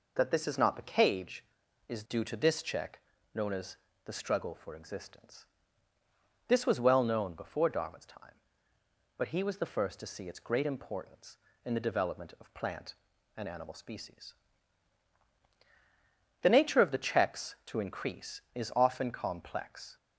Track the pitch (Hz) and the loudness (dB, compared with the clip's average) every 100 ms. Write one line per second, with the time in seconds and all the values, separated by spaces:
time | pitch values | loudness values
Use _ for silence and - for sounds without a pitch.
0 | _ - 127 160 - 135 113 - - - | _ 0 2 0 -2 4 2 2 -2 4
1 | 190 95 90 - _ _ _ _ - 113 | 6 4 -6 -14 _ _ _ _ -10 -10
2 | 110 117 110 110 156 156 - 87 82 - | -2 -2 -2 2 2 2 -4 -6 -6 -12
3 | _ _ _ 110 104 95 92 - _ _ | _ _ _ -4 -2 -4 -6 -16 _ _
4 | - - - 104 90 78 - 80 82 98 | -12 -10 -2 -2 -2 -10 -12 -14 -10 -10
5 | - - - - - _ _ _ _ _ | -10 -20 -20 -20 -20 _ _ _ _ _
6 | _ _ _ _ - 247 269 147 120 131 | _ _ _ _ 2 2 4 4 6 6
7 | 120 110 98 85 - 147 160 - 82 - | 6 2 0 -6 -8 0 2 2 -4 -10
8 | - - - _ _ _ _ _ _ _ | -20 -20 -20 _ _ _ _ _ _ _
9 | _ - 127 165 196 196 - - 98 - | _ -6 -4 -2 -2 -4 -4 -2 -2 -4
10 | 107 - 92 - - 120 147 135 - 98 | -12 -10 -12 -12 -2 0 0 -6 -6 -8
11 | - - - - _ _ 123 117 113 101 | -8 -20 -20 -20 _ _ -4 -2 0 0
12 | 90 82 85 - - - 104 87 - - | -2 -4 -10 -16 -20 -6 -6 -6 -12 -20
13 | _ _ _ - 98 85 80 - - 104 | _ _ _ -10 -8 -8 -12 -14 -12 -12
14 | - - - _ _ _ _ _ _ _ | -14 -18 -20 _ _ _ _ _ _ _
15 | _ _ _ _ _ _ _ _ _ _ | _ _ _ _ _ _ _ _ _ _
16 | _ _ _ _ 185 240 311 269 170 135 | _ _ _ _ 6 6 6 4 4 2
17 | - 143 98 - - - - 113 98 - | 2 4 2 0 -12 -14 -8 -4 -4 -4
18 | 123 90 - - _ 123 113 - 127 - | -6 -6 -14 -16 _ -8 -2 4 4 4
19 | 127 - 101 87 - - - - - - | -6 -2 -4 -4 -8 -10 -10 -18 -20 -20
20 | _ | _